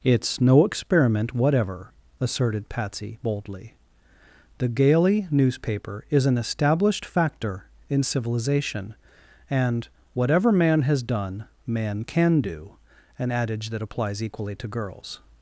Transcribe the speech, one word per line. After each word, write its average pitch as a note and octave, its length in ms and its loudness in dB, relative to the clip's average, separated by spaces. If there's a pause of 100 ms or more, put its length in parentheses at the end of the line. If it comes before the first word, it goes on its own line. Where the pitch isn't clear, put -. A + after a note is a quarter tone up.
"It's - 380 0
no C3 240 8
experiment A#2+ 680 0
whatever," A#2 560 0 (280)
asserted A2+ 500 -2
Patsy G#2+ 520 -8
boldly. G2+ 520 -6 (840)
"The B2 120 0
gaily E3 600 4
newspaper A#2+ 800 0
is C#3 160 4
an B2+ 120 4
established E3 680 0
factor A#2+ 600 -2 (260)
in C#3 140 2
civilization, A#2+ 920 -2 (540)
and B2 380 0 (260)
'whatever D#3+ 400 2
man D#3+ 300 4
has C3+ 200 0
done, G#2 400 -4 (220)
man A2 380 -4
can E3+ 360 2
do' F#2 320 -6 (460)
an B2 120 -4
adage A2+ 420 -4
that A2 120 -6
applies G#2 400 -4
equally G#2 340 -6
to - 120 -10
girls." G#2 520 -10 (220)